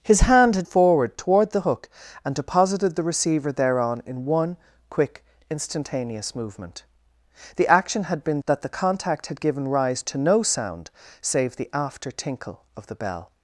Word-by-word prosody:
His 215 -2 +6
hand 250 -3 +7
had 185 -2 -2
forward 180 -10 +4
toward 200 +3 +3
the 200 -3 -2
hook - - -2 0.3
and 135 - -4
deposited 185 +5 +1
the 175 - -1
receiver 155 -3 0
thereon 125 -3 0
in 125 0 -9
one 165 +3 0 0.3
quick, - - -2 0.2
instantaneous 135 - -5
movement. 100 - -11 0.7
The - - +3
action 185 +4 +4
had 170 -5 -4
been 150 -3 -1
that 145 -2 +1
the 135 - -6
contact 185 -2 -2
had 155 -4 -10
given 140 -3 -2
rise 130 -2 0
to 135 - -5
no 190 +10 +4
sound 90 - -2 0.3
save 125 -1 -1
the - - -8
after 140 -1 -5
tinkle 130 -1 -9
of - - -16
the - - -11
bell. - - -8
150 Hz, 165 wpm, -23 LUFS, 130-180 Hz, 0.7 s, hand